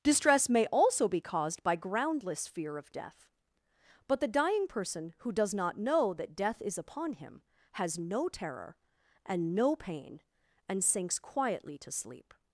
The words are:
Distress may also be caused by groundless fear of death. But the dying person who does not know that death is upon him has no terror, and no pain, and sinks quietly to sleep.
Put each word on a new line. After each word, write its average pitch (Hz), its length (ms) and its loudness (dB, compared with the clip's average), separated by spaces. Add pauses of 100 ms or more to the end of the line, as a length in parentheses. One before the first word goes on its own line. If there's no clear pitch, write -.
Distress 294 460 6
may 233 160 6
also 254 440 4
be 175 100 2
caused 160 420 -2
by 175 140 2
groundless 196 720 -4
fear 151 300 -8
of - 140 -14
death. - 360 -12 (800)
But 269 140 2
the 294 60 2
dying 349 380 2
person 170 540 -6
who 240 120 -6
does 208 220 2
not 180 240 -2
know 240 360 2
that 156 220 -8
death 208 260 -2
is 208 160 -4
upon 294 360 -6
him - 280 -14 (320)
has 170 240 -4
no 202 320 -2
terror, 127 480 -10 (480)
and 175 280 0
no 262 220 2
pain, 151 460 -10 (460)
and 190 160 -2
sinks 180 360 0
quietly 214 580 -4
to - 140 -14
sleep. - 420 -12 (200)